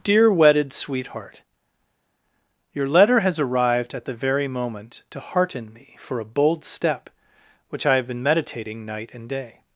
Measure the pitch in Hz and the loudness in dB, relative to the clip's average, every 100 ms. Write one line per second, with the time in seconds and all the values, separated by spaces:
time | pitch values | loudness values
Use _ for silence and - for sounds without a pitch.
0 | - 208 226 180 151 147 143 - - 131 | 2 4 4 8 6 6 0 -4 -4 -6
1 | 127 110 101 - _ _ _ _ _ _ | -6 -12 -14 -20 _ _ _ _ _ _
2 | _ _ _ _ _ _ _ 147 139 160 | _ _ _ _ _ _ _ -6 2 6
3 | 208 247 185 160 131 127 123 120 120 131 | 6 4 2 0 -2 0 2 0 -2 -8
4 | - 117 135 139 139 127 123 107 117 - | -10 -4 -2 -2 -2 -4 -6 -8 -14 -20
5 | _ 143 - 180 180 127 110 113 - - | _ -16 -4 -2 -2 -4 -12 -18 -20 -20
6 | - 123 107 127 147 165 - - 165 139 | -8 -8 -4 0 2 0 -4 -2 -2 -4
7 | - _ _ _ _ _ _ 143 147 131 | -10 _ _ _ _ _ _ -2 2 2
8 | 123 120 135 160 - 120 107 113 107 107 | 0 -4 0 0 0 -10 -10 -10 -10 -10
9 | 113 120 117 135 120 _ _ | -10 -14 -10 -10 -10 _ _